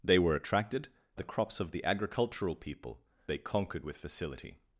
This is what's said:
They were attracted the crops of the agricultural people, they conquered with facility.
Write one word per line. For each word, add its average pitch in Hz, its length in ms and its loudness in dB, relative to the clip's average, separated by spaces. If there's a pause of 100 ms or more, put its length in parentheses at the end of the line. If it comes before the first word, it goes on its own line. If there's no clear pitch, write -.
They 92 140 8
were 85 180 6
attracted 110 540 0 (240)
the 95 100 -8
crops - 360 -2
of 87 100 -2
the 87 140 -6
agricultural 98 720 0
people, 60 440 -10 (260)
they 76 120 -2
conquered 87 480 -2
with 73 140 -8
facility. - 640 -8 (200)